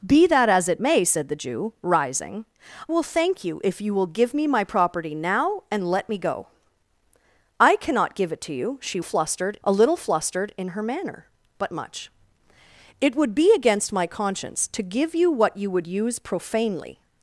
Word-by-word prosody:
'Be 295 Hz, -, +8 dB
that 265 Hz, -9 st, +5 dB
as 185 Hz, -2 st, +5 dB
it 180 Hz, -, -1 dB
may,' 270 Hz, -, +3 dB
said 155 Hz, -5 st, +2 dB
the 150 Hz, -, -3 dB
Jew, 150 Hz, -, -6 dB
rising, 175 Hz, -, -1 dB, 0.4 s
'will 330 Hz, +1 st, 0 dB
thank 335 Hz, -, -1 dB
you 170 Hz, -3 st, -6 dB
if 195 Hz, +1 st, -2 dB
you 210 Hz, -1 st, -3 dB
will 190 Hz, -1 st, +1 dB
give 235 Hz, -, 0 dB
me 300 Hz, +1 st, 0 dB
my 215 Hz, -7 st, +2 dB
property 175 Hz, -5 st, -1 dB
now 195 Hz, -, -1 dB
and 200 Hz, -4 st, -2 dB
let 190 Hz, +4 st, -1 dB
me 215 Hz, -2 st, -4 dB
go.' -, -, -5 dB, 1.1 s
'I -, -, +8 dB
cannot 330 Hz, -6 st, -1 dB
give 190 Hz, -4 st, -2 dB
it -, -, -8 dB
to 155 Hz, -, -8 dB
you.' 235 Hz, -, -5 dB
She 195 Hz, -6 st, -5 dB
flustered 180 Hz, +5 st, -2 dB
a 200 Hz, -, +3 dB
little 225 Hz, -, +5 dB
flustered 185 Hz, -, -2 dB
in 185 Hz, -2 st, -7 dB
her 215 Hz, +4 st, -7 dB
manner, 250 Hz, -, -6 dB, 0.3 s
but -, -, -4 dB
much. -, -, -10 dB, 0.9 s
'It 280 Hz, -1 st, +3 dB
would 295 Hz, -8 st, 0 dB
be 370 Hz, +9 st, +7 dB
against 225 Hz, -, +2 dB
my 180 Hz, -4 st, 0 dB
conscience 200 Hz, 0 st, -3 dB
to 225 Hz, -, -6 dB
give 265 Hz, -, -3 dB
you 345 Hz, +1 st, +4 dB
what 220 Hz, -11 st, +2 dB
you 200 Hz, 0 st, -5 dB
would 180 Hz, -2 st, -2 dB
use 215 Hz, +7 st, -3 dB
profanely. 200 Hz, -, -4 dB
205 Hz, 190 wpm, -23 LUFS, 180-265 Hz, 1.1 s, Be